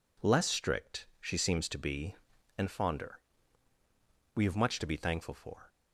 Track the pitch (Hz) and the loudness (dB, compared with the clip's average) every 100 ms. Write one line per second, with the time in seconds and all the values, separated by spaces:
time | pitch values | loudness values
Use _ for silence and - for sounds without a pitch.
0 | _ _ 101 135 - - - 58 - - | _ _ 4 4 4 0 0 -2 -4 -14
1 | - - - 87 - 85 - 73 73 71 | -14 -12 -4 0 2 2 0 -4 -4 -4
2 | 85 - _ _ _ - 98 - 95 78 | -6 -10 _ _ _ -4 -4 0 0 0
3 | - - _ _ _ _ _ _ _ _ | -6 -12 _ _ _ _ _ _ _ _
4 | _ _ _ - 101 95 113 - 78 78 | _ _ _ 0 2 4 2 2 -2 0
5 | 87 82 - - - - - _ _ | 0 -2 -4 -12 -14 -14 -20 _ _